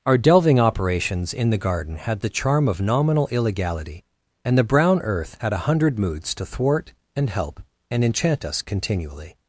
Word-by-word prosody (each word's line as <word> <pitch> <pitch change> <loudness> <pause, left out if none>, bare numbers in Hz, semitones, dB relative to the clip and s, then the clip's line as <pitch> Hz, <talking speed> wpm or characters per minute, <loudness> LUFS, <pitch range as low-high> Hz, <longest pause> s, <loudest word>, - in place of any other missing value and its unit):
Our 130 -1 +4
delving 155 +1 +6
operations 95 -5 0
in 115 -2 0
the 110 - 0
garden 85 -5 -4
had 105 +6 -5
the 110 - -2
charm 140 +7 +1
of 100 -6 -2
nominal 140 +7 +2
illegality, 90 -9 -3 0.4
and 125 +1 +2
the 130 - +6
brown 155 +10 +4
earth 90 -7 -5
had - - -2
a - - -5
hundred 155 -6 +2
moods 85 -5 -3
to - - -7
thwart 140 +5 -2 0.2
and 140 -1 +1
help 90 -4 -6 0.3
and 120 0 0
enchant 140 +6 0
us - - -3
continually. 85 -7 -6
110 Hz, 175 wpm, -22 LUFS, 90-140 Hz, 0.4 s, delving